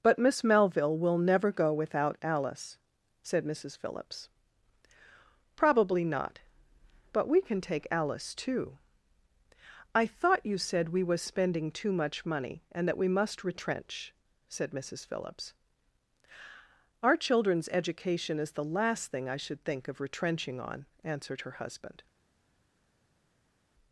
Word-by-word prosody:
"But 230 - +8
Miss 250 +1 +4
Melville 200 -9 +6
will 175 +1 +3
never 190 +4 +5
go 165 -5 +3
without 150 -1 0
Alice," 160 -3 -3 0.4
said - - 0
Missus 150 -2 -6
Phillips. - - -9 1.3
"Probably 220 - +5
not; 155 -5 -2 0.7
but - - +2
we 345 +5 +7
can 215 - -2
take 160 -5 -4
Alice, 155 -4 -1
too." 260 -1 -4 1.1
"I 225 0 +5
thought 360 - +3
you 205 -2 -1
said 175 -2 0
we 185 +2 +1
was 175 -1 +1
spending 175 -6 0
too 200 +6 -2
much 150 -5 -2
money, 155 -2 -4
and 175 0 -2
that 160 - +1
we 190 - +2
must 200 +3 0
retrench," 180 -1 -5 0.3
said - - -5
Missus - - -8
Phillips. - - -9 1.5
"Our 265 +7 +7
children's 230 - +3
education 170 -2 -1
is 155 +1 -4
the 150 - -3
last 210 +9 0
thing 130 -2 -4
I 130 - -3
should 145 0 -8
think 135 -5 -4
of 140 -1 -8
retrenching 145 -2 -3
on," 140 +4 -9 0.2
answered 145 -4 -6
her - - -12
husband. - - -11
170 Hz, 135 wpm, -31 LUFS, 150-205 Hz, 1.5 s, But